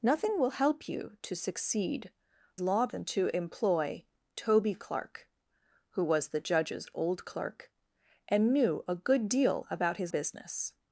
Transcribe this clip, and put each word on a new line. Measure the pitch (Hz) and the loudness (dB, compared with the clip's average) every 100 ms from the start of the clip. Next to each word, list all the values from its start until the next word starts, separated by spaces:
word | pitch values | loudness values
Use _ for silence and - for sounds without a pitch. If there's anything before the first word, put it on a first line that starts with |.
Nothing | 226 311 427 403 | 2 2 0 2
will | 254 | 0
help | - 285 302 - | 2 0 0 -4
you | - - 208 | -6 -8 -12
to | - | -10
succeed | 180 - - - 220 180 - - _ _ _ _ - | -6 -4 -6 -4 -2 -2 -4 -8 _ _ _ _ -4
law | 185 202 240 | 0 0 0
than | 185 175 | -4 -4
to | - 185 | -2 0
employ | 180 170 - 208 170 151 175 _ _ _ - | 0 -4 -2 2 2 0 -6 _ _ _ -8
Toby | - 214 214 | 4 4 4
Clark, | - - 151 - - - _ _ _ _ _ _ | -4 -6 -6 -6 -18 -20 _ _ _ _ _ _
who | - | -2
was | 165 156 147 | 2 2 2
the | 151 | -4
judge's | - 165 160 - - | 0 0 0 -6 -8
old | - 165 180 | -2 -2 -2
clerk | - - - - - _ _ _ _ _ - | -6 -6 -6 -8 -20 _ _ _ _ _ 0
and | 208 220 | 2 4
knew | 277 220 151 - | 4 4 2 -2
a | 175 | -4
good | - 269 208 | 2 2 4
deal | 247 247 - - | 2 2 2 -4
about | 156 170 | -2 -2
his | 175 202 | -2 -2
business. | 156 - - - - - _ _ | -2 -4 -10 -12 -10 -10 _ _